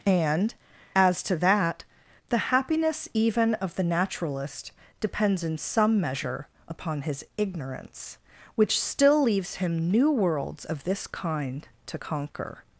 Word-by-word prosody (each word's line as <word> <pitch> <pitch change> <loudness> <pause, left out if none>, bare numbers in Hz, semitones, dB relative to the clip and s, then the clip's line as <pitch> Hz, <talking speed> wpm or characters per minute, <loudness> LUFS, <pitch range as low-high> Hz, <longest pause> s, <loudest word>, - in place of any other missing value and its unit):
And, 180 +2 +2 0.4
as 185 -2 +5
to 185 - 0
that, 180 0 +3 0.5
the 235 - +3
happiness 315 +7 +1
even 225 0 +3
of 190 -4 -5
the 190 - 0
naturalist 170 -5 -2 0.3
depends 205 -4 0
in 160 -1 -2
some 215 +5 +2
measure 135 -3 -3 0.2
upon 160 -3 -5
his 140 -1 -5
ignorance, 165 -11 -6 0.4
which 215 -2 +4
still 285 +2 +5
leaves 200 -8 +1
him 170 -2 -1
new 260 +10 +5
worlds 175 - -1
of 155 -3 -6
this 190 +2 -2
kind 150 -5 -5 0.2
to - - -7
conquer. 150 -2 -7
185 Hz, 130 wpm, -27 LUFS, 155-215 Hz, 0.5 s, as